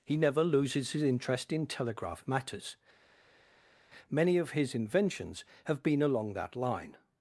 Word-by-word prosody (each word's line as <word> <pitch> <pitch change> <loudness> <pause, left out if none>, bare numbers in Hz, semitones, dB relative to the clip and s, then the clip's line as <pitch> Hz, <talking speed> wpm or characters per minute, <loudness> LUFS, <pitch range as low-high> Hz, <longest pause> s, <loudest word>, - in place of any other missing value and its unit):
He 145 +2 0
never 155 0 +4
loses 140 -5 +2
his 150 -1 -1
interest 125 0 0
in 155 -2 -1
telegraph 110 -11 -5
matters; 135 0 -4 1.3
many 170 +5 +4
of 170 -3 -1
his 140 -3 0
inventions 175 - -1 0.2
have 155 -4 -2
been 145 -2 +3
along 110 -8 +1
that 100 - -7
line. 125 -1 -3
140 Hz, 140 wpm, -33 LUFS, 125-155 Hz, 1.3 s, never